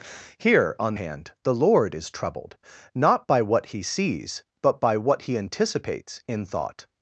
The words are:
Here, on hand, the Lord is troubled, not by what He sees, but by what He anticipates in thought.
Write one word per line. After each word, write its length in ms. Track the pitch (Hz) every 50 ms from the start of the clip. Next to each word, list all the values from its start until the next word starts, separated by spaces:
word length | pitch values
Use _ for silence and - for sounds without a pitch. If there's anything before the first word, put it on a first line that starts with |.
| - - - - - - - _
Here, 360 | - 226 233 156 101 80 - -
on 160 | 107 110 107
hand, 380 | 95 92 80 76 71 - - _ _ _
the 100 | 131 127
Lord 400 | 117 147 196 226 165 113 92 80
is 160 | 80 85 -
troubled, 460 | - - - 85 76 67 - - - _ _ - - - - _ _
not 320 | 127 139 170 240 254 _
by 140 | - 147 123
what 240 | 113 101 110 113 -
He 180 | - - 104 90
sees, 600 | - - - 196 175 101 71 - - - - _ _ _ _
but 180 | - 139 - -
by 160 | - 117 110
what 280 | 107 107 135 143 - -
He 140 | - 127
anticipates 840 | 110 98 95 - - 214 220 - - - - 80 - - - - - _
in 200 | - 117 107 101
thought. 400 | 90 - 82 69 - - - - _ _ _